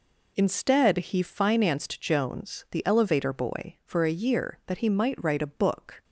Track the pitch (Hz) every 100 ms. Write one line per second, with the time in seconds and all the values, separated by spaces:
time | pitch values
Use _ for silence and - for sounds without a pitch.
0 | _ _ _ - 196 - - 269 247 175
1 | - 180 180 - 202 233 202 143 - -
2 | - 151 127 - - - - 165 - 220
3 | 214 147 135 135 127 - - - _ 170
4 | 160 165 233 220 - - - 185 220 202
5 | 240 - 165 147 143 _ 190 - - -
6 | _